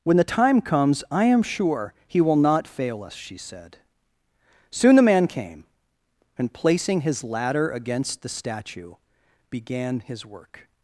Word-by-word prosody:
"When 170 +1 +3
the 175 - +6
time 245 +6 +3
comes, 145 -6 0
I 195 +8 +1
am 240 -1 +4
sure 155 - -4
he 180 - +1
will 160 -2 +2
not 150 +2 +2
fail 120 -6 -7
us," 100 - -15
she 95 - -14
said. 90 -2 -17 0.9
Soon 255 +2 +6
the 265 - +9
man 190 -6 +5
came, 80 - -12 0.7
and 125 -2 -5
placing 170 +2 0
his 155 -4 -4
ladder 125 +7 -3
against 120 +2 -6
the 125 - -12
Statue, 105 -8 -10 0.5
began 125 +1 -7
his 110 0 -13
work. 105 - -22
140 Hz, 155 wpm, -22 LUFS, 115-170 Hz, 0.9 s, the